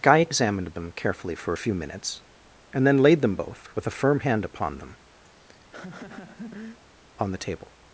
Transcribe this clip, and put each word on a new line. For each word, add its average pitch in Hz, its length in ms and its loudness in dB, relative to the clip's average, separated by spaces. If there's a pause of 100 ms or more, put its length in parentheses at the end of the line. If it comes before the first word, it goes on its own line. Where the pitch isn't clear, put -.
Guy 147 160 8
examined 113 520 2
them 85 260 -10
carefully 92 400 -2
for - 180 -4
a 85 60 0
few 107 180 -2
minutes, 80 460 -8 (500)
and 135 160 4
then 139 140 6
laid 147 220 8
them 104 120 2
both, - 400 -10
with 110 100 -4
a 110 60 -2
firm 139 280 2
hand 110 240 0
upon 78 340 -6
them, 71 200 -16 (2250)
on 101 120 -4
the 92 80 -6
table. - 320 -10 (220)